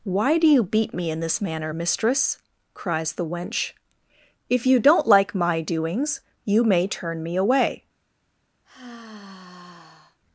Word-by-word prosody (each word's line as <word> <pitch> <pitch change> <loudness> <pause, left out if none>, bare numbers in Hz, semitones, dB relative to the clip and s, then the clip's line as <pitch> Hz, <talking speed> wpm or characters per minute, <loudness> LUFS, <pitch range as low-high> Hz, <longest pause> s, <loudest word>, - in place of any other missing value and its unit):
"Why 215 - +1
do 325 -1 +4
you 285 -6 +5
beat 215 +3 -1
me 175 -2 -3
in 160 - -5
this 165 +3 -2
manner, 160 -5 -4
mistress?" 220 - 0 0.4
cries 160 -4 -3
the 175 - -4
wench. 175 +2 -4 0.7
"If 250 0 0
you 260 -1 +5
don't 295 +5 +5
like 195 0 +4
my 175 -2 0
doings, 170 - -3 0.2
you 215 +3 +3
may 190 -4 +2
turn 165 -4 -6
me 170 +2 -5
away. 235 +9 +1
190 Hz, 135 wpm, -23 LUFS, 165-240 Hz, 0.7 s, you